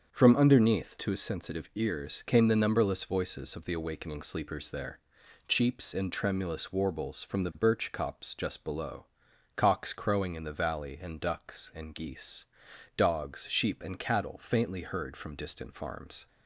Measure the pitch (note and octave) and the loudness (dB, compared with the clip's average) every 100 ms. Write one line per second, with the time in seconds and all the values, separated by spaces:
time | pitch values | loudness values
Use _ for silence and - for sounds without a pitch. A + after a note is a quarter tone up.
0 | _ - B2 A#2+ C#3+ C3+ A2+ G2+ - - | _ 8 8 10 8 8 8 4 -2 -6
1 | - F#2+ - D#2+ - D#2+ - G#2+ A2 D#2 | -2 0 0 -2 -6 -8 -8 -4 -2 -2
2 | C#2+ - - A#2+ A2+ A2 G#2+ A2+ G2+ F#2+ | -6 -8 2 4 6 4 4 4 2 0
3 | - F#2+ F#2 - - F2 - E2 D#2+ D2+ | -2 -2 0 -4 -6 -6 -4 -4 -4 -6
4 | D#2+ D2+ - E2 D2+ D2+ - C#2 C2+ - | -8 -6 -4 -4 -6 -8 -6 -6 -8 -12
5 | _ _ - - - - A#2+ - - G2 | _ _ -20 -20 -2 2 2 2 -2 0
6 | F#2+ - G2+ F#2+ F2+ D#2+ - F#2+ G2 D#2 | -2 0 0 0 -2 -4 -2 0 0 0
7 | C#2 - - G2+ F2+ - A2+ A2+ - - | -6 -6 -4 -2 -2 2 2 2 -4 -4
8 | C#2+ - - - D#2+ - D#2+ D2+ D2 B1+ | -4 -4 -6 -4 -6 -4 -6 -4 -6 -10
9 | - _ _ _ _ - G2+ F#2 - - | -16 _ _ _ _ 2 4 4 -2 -4
10 | - G2+ F#2 E2 D#2 D#2 E2 D#2+ C#2+ D2 | 0 0 0 -4 -8 -2 -2 -2 -6 -8
11 | F2+ D#2 F2 E2+ - - - D#2+ D#2+ D#2 | -10 -4 -4 -4 -8 -14 -12 -10 -10 -8
12 | - E2 - - - _ - - - - | -8 -6 -6 -6 -10 _ -20 -20 -12 2
13 | F#2+ E2 D2 C#2 - - A2 - F2+ F#2 | 2 2 -6 -10 -2 0 0 -2 -8 -8
14 | - A2 D2 - - A2+ A#2 F#2 D#2+ F#2 | 0 0 0 -12 0 0 0 -4 -6 -6
15 | C#2 - - C#2+ D2 - A#1+ - D2+ - | -6 -10 -10 -8 -8 -8 -12 -8 -8 -8
16 | C#2+ - - _ | -8 -10 -10 _